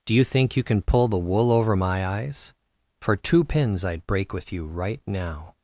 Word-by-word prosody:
Do 110 - +2
you 130 - +8
think 130 +1 +1
you 130 - +2
can 110 -4 +1
pull 125 +6 +3
the 105 -5 0
wool 95 +7 +2
over 115 -2 +4
my 95 0 0
eyes? 115 +10 -5 0.5
For 110 - +2
two 170 - +4
pins 120 - 0
I'd 85 -1 -5
break 95 -1 -2
with 95 - -8
you 90 -3 -7
right 90 +7 -6
now." 90 -4 -7
100 Hz, 215 wpm, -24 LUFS, 90-120 Hz, 0.5 s, you